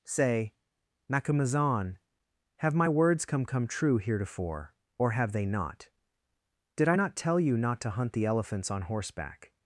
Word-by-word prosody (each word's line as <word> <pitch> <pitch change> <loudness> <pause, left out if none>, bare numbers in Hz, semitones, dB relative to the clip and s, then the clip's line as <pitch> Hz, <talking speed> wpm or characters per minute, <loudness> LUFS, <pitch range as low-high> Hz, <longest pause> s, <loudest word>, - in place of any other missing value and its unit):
Say, 115 -7 +1 0.6
Macumazahn, 140 -7 +1 0.6
have 155 -1 +1
my 165 +1 +4
words 165 +1 +4
come 140 -3 -1
come 125 -1 -2
true 135 0 +2
heretofore, 95 - -5 0.2
or 125 0 +3
have 120 -2 0
they 105 -2 -2
not? 100 -1 -5 0.9
Did 155 +1 +3
I 170 - +6
not 195 +1 +2
tell 165 +1 +1
you 140 -9 +3
not 120 +1 -1
to 115 - -3
hunt 120 +2 -3
the 110 -1 0
elephants 110 -3 -1
on 100 -1 -4
horseback? 105 0 -8
120 Hz, 155 wpm, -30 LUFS, 105-145 Hz, 0.9 s, I